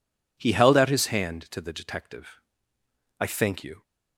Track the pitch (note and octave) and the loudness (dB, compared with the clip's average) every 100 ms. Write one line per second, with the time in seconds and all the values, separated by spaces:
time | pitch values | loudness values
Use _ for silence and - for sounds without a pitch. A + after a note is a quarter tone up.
0 | _ _ _ _ A#2+ G2 B2 C#3 C3 C#3 | _ _ _ _ -2 6 6 6 4 0
1 | - A2 F2 E2 - - E2+ D#2 - E2+ | -2 -2 -4 -8 -12 -12 -12 -12 -10 -12
2 | _ A#1+ - - _ _ _ _ _ _ | _ -20 -18 -20 _ _ _ _ _ _
3 | _ _ G#2 - G#2 F#2 C2+ - _ _ | _ _ -6 0 -2 -2 -12 -18 _ _
4 | _ | _